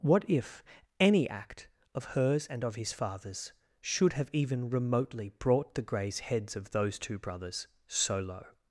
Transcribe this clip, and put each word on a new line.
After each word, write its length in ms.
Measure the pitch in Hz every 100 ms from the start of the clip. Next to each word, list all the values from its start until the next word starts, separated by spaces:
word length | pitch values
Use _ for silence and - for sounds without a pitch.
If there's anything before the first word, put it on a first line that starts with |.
What 260 | 147 196 -
if 360 | 151 - - - - _ _
any 300 | 190 208 131
act 400 | 101 - - - _ _
of 120 | 131
hers 420 | - 135 131 147 147
and 160 | 123
of 120 | 120
his 160 | 107 110
father's, 600 | - 107 95 101 95 - _ _ _
should 320 | - - 180
have 160 | 139 139
even 360 | 156 135 127 120
remotely 600 | 127 123 120 135 117 101
brought 460 | _ 131 127 143
the 60 | -
greys 380 | 110 107 98 -
heads 360 | - 117 104
of 160 | 104 98
those 260 | 107 104 -
two 200 | - 101
brothers 480 | - 90 90 - - _ _
so 320 | - - 98
low! 260 | 92 92 - _ _